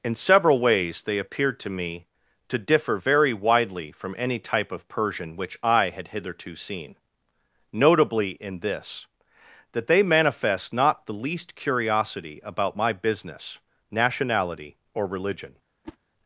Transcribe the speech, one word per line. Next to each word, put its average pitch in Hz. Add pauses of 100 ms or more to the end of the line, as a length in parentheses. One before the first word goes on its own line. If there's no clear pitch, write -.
In 117
several 170
ways 101
they 104
appeared 127
to 107
me 87 (420)
to 127
differ 120
very 139
widely 101
from 95
any 123
type -
of 90
Persian 92
which 90
I 113
had 87
hitherto 90
seen, 82 (800)
notably 113 (100)
in 95
this, - (680)
that 117
they 180
manifest 156
not 131
the 110
least 147
curiosity 107
about 98
my 113
business, 92 (320)
nationality, 104 (160)
or 104
religion. 95 (720)